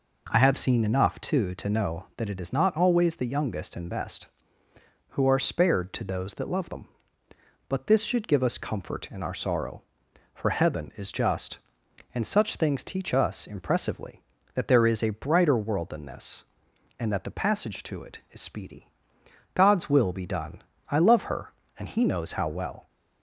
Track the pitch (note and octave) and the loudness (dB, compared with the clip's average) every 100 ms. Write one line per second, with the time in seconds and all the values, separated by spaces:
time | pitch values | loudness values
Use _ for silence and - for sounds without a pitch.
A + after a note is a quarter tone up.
0 | _ _ - A2+ C3+ C3+ - A#2+ A2 B2+ | _ _ -2 4 4 4 2 2 2 4
1 | A#2 - - C#3+ F#2 F2+ G#2 G2+ F2+ E2 | 2 0 -2 0 0 -4 -2 0 0 -4
2 | - - G#2 F#2+ - C3+ F3+ - F3+ F3 | -10 -8 -6 -4 -4 0 0 2 2 4
3 | F3 - B2 C#3 C#3+ E2 - F#2 F2 A2+ | 2 0 -4 -2 -2 -2 -4 -6 -6 -4
4 | - - - _ _ _ _ - _ _ | -4 -6 -8 _ _ _ _ -20 _ _
5 | _ - C3+ C3+ - - F3+ G2+ F#2 - | _ 0 2 2 0 2 2 2 -2 -8
6 | G2 F#2 F#2+ - - F#3 F3 C#2 - _ | -4 -4 -4 -6 -4 -4 -6 -10 -12 _
7 | _ _ _ - _ _ _ C3+ - G#3+ | _ _ _ -20 _ _ _ -4 4 4
8 | - A#3+ - C#3 B2 - - G#2+ - - | 4 -2 2 2 4 0 -2 -4 -4 -8
9 | - G2 E2+ F#2+ - E2+ C2 - _ _ | -8 -6 -4 -2 -2 -2 -2 -8 _ _
10 | _ _ _ - G#2 - E3+ A2 D2+ - | _ _ _ -2 -2 2 0 0 -8 -8
11 | G2 - A2 E2+ - - _ _ _ - | -6 0 0 0 -4 -6 _ _ _ -20
12 | - B2 A2+ G3+ G#3+ - D#3 C#3 - F#3+ | -8 -4 0 2 0 0 0 0 -2 -6
13 | - C3 F2+ - - G2+ - F3+ - - | -2 0 0 -2 -8 -8 -2 0 0 -4
14 | - - _ _ _ - - B2 A2+ A2+ | -10 -16 _ _ _ -6 4 6 6 4
15 | A2 G#2 C3+ E3+ E3 A#2+ G#2 G2 E2 D#2 | 0 -2 0 4 4 2 0 -4 -4 -8
16 | C#2+ C2 - - _ _ _ _ _ - | -10 -8 -8 -8 _ _ _ _ _ -4
17 | A2+ G2+ - - - G#3 A2+ - - F2+ | -2 -2 -4 -4 -2 -2 -4 -8 -8 -10
18 | - - _ - - A2 F#2 C#2+ _ _ | -10 -16 _ -10 -8 -8 -12 -14 _ _
19 | _ _ _ _ _ - G3 G3+ - C#3 | _ _ _ _ _ 4 6 6 4 4
20 | G2 F2+ F2+ F2+ D#2 E2+ _ _ - D3 | 4 -2 -4 -4 -6 -12 _ _ -2 2
21 | F3+ A#3 - - - _ _ - F#2 - | 6 4 2 -6 -6 _ _ -12 -6 0
22 | A#3+ F#2 E2 - D#2+ D#2+ E2+ - _ _ | 2 0 -2 -2 -4 -4 -6 -8 _ _
23 | _ _ | _ _